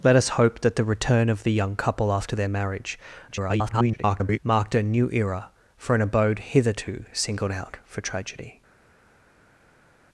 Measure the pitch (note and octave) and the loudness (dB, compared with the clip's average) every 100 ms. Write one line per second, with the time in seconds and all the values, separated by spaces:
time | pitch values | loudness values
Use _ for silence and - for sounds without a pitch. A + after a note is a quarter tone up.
0 | C3 B2+ - - A#2 - A#2+ - A2 G#2+ | 6 6 4 2 2 4 0 2 0 -2
1 | - A#2+ A2+ G#2 A#2 G#2+ G2 G2+ - - | 2 2 2 0 0 0 0 -2 -4 0
2 | G#2 G2 - G#2+ G2 G2+ G2 F#2+ - - | 0 0 -2 -2 -2 -2 -4 -6 -10 -14
3 | - - - - F#2+ G#2+ G#2+ A#2 A#2+ A2 | -16 -20 -12 -6 -2 -2 0 2 2 2
4 | G#2 F#2+ G2 A2 A#2 A2 G2+ A#2+ G#2 A#2 | 0 0 0 0 2 0 2 0 2 2
5 | B2 A#2+ G2+ F#2 - _ _ _ - A#2 | 2 0 -2 -4 -10 _ _ _ -2 2
6 | G#2 A2+ G#2+ G#2+ - C#3 A#2 G2+ - G2 | 2 2 2 0 2 2 2 -2 -8 -10
7 | - - - G2+ G2+ F#2+ - - _ - | -10 -6 -6 -4 -4 -4 -10 -16 _ -10
8 | - - - - A2+ - _ _ _ _ | -6 -8 -8 -14 -16 -18 _ _ _ _
9 | _ _ _ _ _ _ _ _ _ _ | _ _ _ _ _ _ _ _ _ _
10 | _ | _